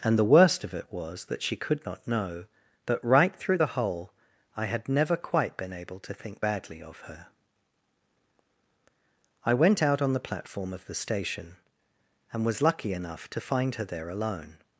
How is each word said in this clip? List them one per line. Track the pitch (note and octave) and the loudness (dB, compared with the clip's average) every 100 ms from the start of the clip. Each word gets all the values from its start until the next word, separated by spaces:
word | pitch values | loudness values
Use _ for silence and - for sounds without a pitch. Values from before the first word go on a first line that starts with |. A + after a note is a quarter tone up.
And | A2+ A2 | 4 4
the | |
worst | G#2+ D3+ F3+ - | 8 8 8 4
of | E2+ | -6
it | F2 - | -8 -8
was | F2+ E2 F2+ | -8 -8 -10
that | - - | -8 -6
she | - | -4
could | G2+ - D3 | -6 -2 -2
not | - F#2 - | -4 -10 -2
know | A#2 F#2 F2 F2+ _ _ _ - | -2 -2 -8 -12 _ _ _ -2
that | A#2+ | -2
right | A#2 C3 F3+ | 6 6 6
through | - - F#3 | 0 -2 2
the | D#3 | 2
whole | - A2 E2+ F#2 _ _ _ _ | 2 -2 -2 -8 _ _ _ _
I | - | -6
had | G#2+ A2+ A#2+ | -4 -4 0
never | C3+ D3+ E3 | 0 2 -2
quite | - E3+ G#2+ - | 0 0 0 -4
been | F#2 | -8
able | F#2 F2 F#2 | -10 -10 -12
to | - | -12
think | - A2 F#2+ | -10 -10 -2
badly | G#2+ G#2 - E2 | -2 -2 -6 -14
of | D#2+ D#2+ | -14 -14
her. | - D#2+ F2 _ _ _ _ _ _ _ _ _ _ _ _ _ _ _ _ _ _ _ _ _ | -16 -16 -18 _ _ _ _ _ _ _ _ _ _ _ _ _ _ _ _ _ _ _ _ _
I | - | 0
went | B2 F3 G#3 | 4 6 6
out | D3 C#3+ | 2 2
on | C3+ | 0
the | C3 | 0
platform | - F#2 - - F#2 | -2 -8 -6 -8 -6
of | F#2+ - | -8 -8
the | |
station, | - - G#2 F#2 - E2+ F2+ _ _ _ _ _ _ _ | -10 -4 -4 -4 -8 -12 -18 _ _ _ _ _ _ _
and | A2+ A2+ | -2 0
was | G#2 | 4
lucky | D3+ D#3+ G#2+ | 2 2 -4
enough | F2+ E2+ E2 - | -4 -6 -10 -8
to | - | -10
find | - C3 C3 B2 | -2 0 0 -4
her | G2+ | -6
there | E2 E2 | -6 -6
alone. | G2 A2 F#2 D#2 E2 _ | -4 -4 -4 -10 -20 _